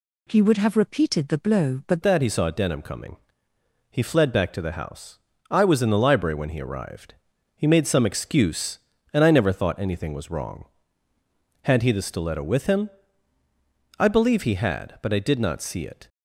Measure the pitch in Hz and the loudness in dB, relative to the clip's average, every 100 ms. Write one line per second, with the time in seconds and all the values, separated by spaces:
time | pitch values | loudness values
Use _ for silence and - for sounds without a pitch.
0 | _ _ _ 214 208 214 214 220 202 - | _ _ _ 2 4 2 2 0 0 0
1 | 302 175 143 151 214 214 143 131 - 170 | 0 0 -2 -2 0 0 0 -4 -2 0
2 | 202 175 123 - 82 82 95 73 - 60 | 2 2 0 0 -2 -2 -4 -4 -8 -12
3 | - - _ _ _ _ _ _ _ - | -14 -18 _ _ _ _ _ _ _ -6
4 | 120 165 147 110 90 - 80 80 65 - | 0 2 2 2 -2 -4 -8 -8 -12 -14
5 | - - _ _ _ 170 202 139 117 104 | -20 -20 _ _ _ 2 4 4 2 2
6 | 127 131 87 73 76 78 65 67 - - | 4 2 0 -4 -6 -8 -10 -10 -12 -16
7 | - - _ _ _ _ 151 165 147 143 | -20 -20 _ _ _ _ 2 2 4 2
8 | 110 - - 156 92 - - - _ _ | 2 -2 -2 2 2 -2 -10 -12 _ _
9 | _ 147 160 151 98 90 90 80 98 87 | _ 2 4 6 2 0 -4 -2 -6 -4
10 | 80 73 78 80 57 50 - _ _ _ | -6 -8 -8 -8 -8 -12 -20 _ _ _
11 | _ _ _ _ _ _ - 127 123 101 | _ _ _ _ _ _ 0 2 2 0
12 | - - 82 73 73 131 - 196 208 _ | -4 -6 -4 -4 -2 -2 0 -2 -2 _
13 | _ _ _ _ _ _ _ _ _ _ | _ _ _ _ _ _ _ _ _ _
14 | 208 220 226 226 123 92 110 65 - - | 2 4 2 0 0 -2 -2 -4 -10 -10
15 | - 104 101 135 104 65 - 90 69 - | -4 -2 0 0 0 -4 -8 -8 -10 -12
16 | - _ | -20 _